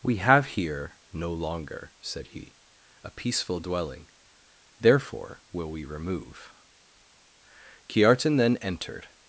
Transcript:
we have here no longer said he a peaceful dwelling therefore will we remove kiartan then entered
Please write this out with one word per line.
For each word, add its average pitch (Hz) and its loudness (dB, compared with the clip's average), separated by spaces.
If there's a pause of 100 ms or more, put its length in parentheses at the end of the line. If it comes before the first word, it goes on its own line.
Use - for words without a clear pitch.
we 120 0
have 131 4
here 76 -4 (160)
no 85 -4
longer 82 -6
said - -10
he - -16 (480)
a - -12
peaceful - -4
dwelling 82 -4 (720)
therefore - 2
will 85 -6
we 80 -8
remove 78 -8 (1400)
kiartan 127 6
then 120 4
entered - -8 (180)